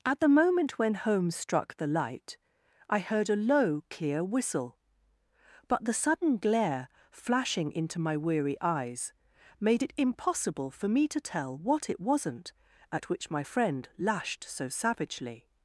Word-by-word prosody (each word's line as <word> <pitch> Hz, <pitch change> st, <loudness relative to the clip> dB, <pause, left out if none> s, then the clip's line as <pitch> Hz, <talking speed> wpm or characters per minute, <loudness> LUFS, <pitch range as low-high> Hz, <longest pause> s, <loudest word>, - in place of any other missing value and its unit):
At 265 Hz, +2 st, +1 dB
the 315 Hz, -, +5 dB
moment 315 Hz, 0 st, +6 dB
when 220 Hz, -2 st, +3 dB
Holmes 190 Hz, -4 st, +1 dB
struck 160 Hz, -2 st, -2 dB
the 160 Hz, -, -4 dB
light 165 Hz, -, -3 dB, 0.5 s
I 210 Hz, -, +4 dB
heard 215 Hz, +2 st, 0 dB
a 210 Hz, -, +4 dB
low, 215 Hz, -, +3 dB
clear 155 Hz, 0 st, -2 dB
whistle, 185 Hz, -, -2 dB, 0.9 s
but -, -, 0 dB
the 235 Hz, -, +1 dB
sudden 310 Hz, +2 st, +3 dB
glare 210 Hz, -, +1 dB, 0.2 s
flashing 240 Hz, -, 0 dB
into 165 Hz, +2 st, -4 dB
my 160 Hz, -2 st, 0 dB
weary 150 Hz, -3 st, 0 dB
eyes 130 Hz, -9 st, -2 dB, 0.5 s
made 230 Hz, +5 st, +4 dB
it 275 Hz, -, -2 dB
impossible 240 Hz, -, 0 dB
for 200 Hz, +9 st, -5 dB
me 280 Hz, +8 st, +4 dB
to 300 Hz, -, -2 dB
tell 140 Hz, -, -5 dB
what 285 Hz, -, 0 dB
it -, -, -3 dB
wasn't 280 Hz, +10 st, -1 dB, 0.4 s
at -, -, -4 dB
which 370 Hz, -, -4 dB
my 150 Hz, -3 st, -2 dB
friend 145 Hz, -, -1 dB
lashed 205 Hz, +4 st, -2 dB
so 130 Hz, -, -6 dB
savagely. 135 Hz, -, -3 dB
205 Hz, 155 wpm, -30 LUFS, 150-255 Hz, 0.9 s, moment